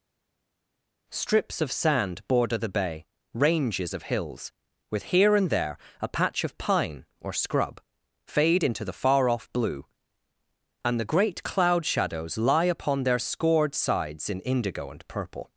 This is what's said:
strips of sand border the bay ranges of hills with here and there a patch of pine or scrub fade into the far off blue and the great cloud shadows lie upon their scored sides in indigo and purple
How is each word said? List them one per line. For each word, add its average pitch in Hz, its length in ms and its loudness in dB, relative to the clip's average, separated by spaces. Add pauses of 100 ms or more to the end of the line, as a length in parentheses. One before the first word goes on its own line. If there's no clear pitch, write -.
(1080)
strips - 520 0
of 135 100 -2
sand 113 560 0
border 120 300 2
the 107 100 -2
bay 90 380 -2 (260)
ranges 123 640 0
of 85 100 -6
hills 82 480 -4 (380)
with 107 220 -2
here 208 240 6
and 190 140 2
there 78 280 0 (220)
a - 80 -2
patch - 340 -2
of - 160 -8
pine 107 460 -2 (160)
or 95 120 -4
scrub 95 460 -2 (460)
fade 165 400 2
into 117 200 -2
the 92 80 -4
far 135 360 2
off 120 240 -2
blue 87 320 -2 (1000)
and 120 140 0
the 113 60 -2
great 185 420 -2
cloud 175 420 0
shadows 82 540 -2
lie 143 280 2
upon 143 360 0
their 123 160 2
scored 156 560 0
sides 80 560 -2
in 95 100 -2
indigo 101 520 -2
and - 160 -16
purple - 480 -8